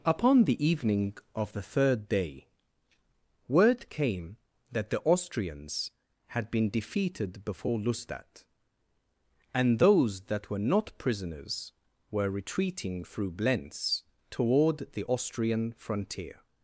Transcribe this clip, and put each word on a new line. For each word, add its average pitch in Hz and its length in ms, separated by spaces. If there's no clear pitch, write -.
Upon 240 420
the 143 200
evening 104 500
of 107 180
the - 80
third 131 480
day, 82 400
word 214 400
came 98 480
that 110 180
the 117 120
Austrians 92 880
had 110 220
been 110 200
defeated 110 760
before 117 340
Lustadt, - 680
and 123 240
those 131 440
that - 280
were 101 80
not 156 400
prisoners 90 760
were 101 200
retreating 98 760
through 95 300
Blentz 92 720
toward 139 640
the 135 120
Austrian 113 720
frontier. 98 640